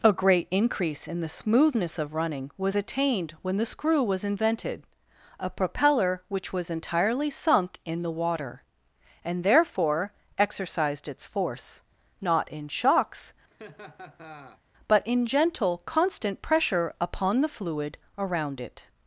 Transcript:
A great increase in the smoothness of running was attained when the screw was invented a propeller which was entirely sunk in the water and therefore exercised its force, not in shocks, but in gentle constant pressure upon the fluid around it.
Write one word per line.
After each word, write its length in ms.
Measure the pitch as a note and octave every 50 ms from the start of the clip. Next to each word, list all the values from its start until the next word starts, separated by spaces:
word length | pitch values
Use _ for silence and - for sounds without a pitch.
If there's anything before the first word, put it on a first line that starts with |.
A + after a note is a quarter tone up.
| -
A 100 | A3 F#3+
great 340 | - F#3+ F#3+ F#3 F3 D#3+ _
increase 580 | F3+ G3 A3 A#3 - - F#3 D#3+ D3 - -
in 120 | D#3+ E3+ F3
the 100 | E3+ D#3
smoothness 680 | - - - G#3+ A3 B3+ D4+ D#4 B3 A3+ F3+ D#3+ - -
of 160 | D3+ D3 D#3
running 340 | D#3+ E3 E3 D#3 C3+ C3+ C#3 -
was 180 | - F#3+ G3 F#3+
attained 600 | G#3 G3+ - - C4 C#4 C#4+ B3 G3 F3 D#3+ E3 -
when 160 | - F#3 F#3+
the 80 | G3 A3+
screw 360 | - - - - D#4 E4 D4+
was 220 | B3+ G#3 F#3+ F#3 G#3
invented 600 | G3+ G3+ F#3+ A3 A3 A3+ A3 - D3+ G2 - - _ _ _ _ _ _ _ - - - -
a 80 | F#3 F#3
propeller 760 | - - G3 E3+ _ - C4+ D4 D4 B3+ F#3+ F3+ F#3 F3+ _ _
which 240 | G3 F#3+ - - -
was 160 | F#3 E3+ -
entirely 600 | E3+ D#3+ - - - E3+ F#3 G#3+ A#3+ C4 D4 D4+
sunk 500 | C#4+ - - E4 C#4 G#3 F3+ F3+ - - _
in 180 | E3+ E3 E3+
the 100 | E3+ E3+
water 520 | D#3+ D#3+ E3 E3+ E3+ D#3+ D3 A#2+ A#2 B2+ _ _ _ _ _ _ _ _ _ _ _ _ _
and 180 | E3+ F3 F3+ E3+
therefore 720 | F#3+ A#3 D#4 E4+ - - - F3 D3+ D3+ D#3+ F#3+ G3+ _ _ _ _ _
exercised 720 | - G#3 G3+ - - F#3+ - - F3+ D#3 D3 C#3+ - -
its 200 | D3 C3+ - -
force, 560 | - - G3+ F#3 C#3 A#2 - - - - - _ _ _ _ _ _ _ _
not 300 | F#3+ F3 E3 D#3 - -
in 180 | - D3+ D3
shocks, 680 | D3 - - - B3+ E4 D#4 A#3 - - - - - _ _ _ _ _ _ G#3+ G3 - - G#3 E3 C#3+ - F#3 D#3 _ - E3 D#3+ D#3 D3 C#3 B2+ G#2 _ _ _ _ _ -
but 180 | - A3 G3+ -
in 200 | A3+ B3 B3 A#3+
gentle 520 | A3+ C4 C#4 D#4+ E4+ E4 - A3+ F3+ F3 F3 _
constant 580 | - - D#4+ F4 F#4+ - - - G3+ G3 -
pressure 520 | - - D#4+ D#4+ - - G3+ F3 E3+ - - _
upon 420 | F3+ - - - G3 F#3 G#3+ B3+
the 80 | C#4+ D4+
fluid 480 | - - G3+ E3+ D#3 D3 D3 D3+ D3+ _ _ _ _
around 440 | - G3 F#3 F3+ E3 D3+ C#3+ C#3 B2+
it. 260 | B2 - _ - - _ _ _ _